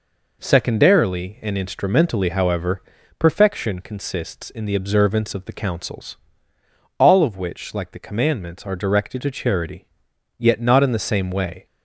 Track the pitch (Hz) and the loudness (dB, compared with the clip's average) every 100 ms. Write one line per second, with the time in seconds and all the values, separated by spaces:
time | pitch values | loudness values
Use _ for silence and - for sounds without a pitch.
0 | _ _ _ _ - 135 - 110 156 196 | _ _ _ _ 2 2 2 2 4 4
1 | 104 90 92 - 107 98 95 - 95 117 | 2 -2 -6 -8 -4 -4 -4 -4 0 2
2 | 170 107 90 92 90 87 90 98 _ _ | 2 0 0 0 0 0 -2 -4 _ _
3 | _ _ 160 - 208 - 113 92 - 101 | _ _ 0 4 2 2 -6 -6 -8 -10
4 | - 107 98 - - 113 104 98 98 104 | -6 -6 -8 -12 -16 -8 -2 -2 2 4
5 | 104 110 110 98 - - 98 87 - - | 4 2 -2 -8 -10 -6 -6 -4 -8 -12
6 | - - _ _ _ _ _ _ _ _ | -14 -20 _ _ _ _ _ _ _ _
7 | 139 190 143 95 90 - - 104 92 90 | 4 6 2 -2 -8 -8 -8 -6 -8 -12
8 | - 104 147 127 87 85 101 92 98 104 | -6 -2 -2 -2 -6 -10 -8 -4 0 0
9 | - 127 143 - 123 95 80 87 _ _ | 0 -6 -6 -2 -2 0 -2 -10 _ _
10 | _ _ _ _ 120 107 120 131 139 113 | _ _ _ _ 2 2 4 4 4 0
11 | - 104 92 95 90 85 _ _ | 0 -2 0 -2 -4 -6 _ _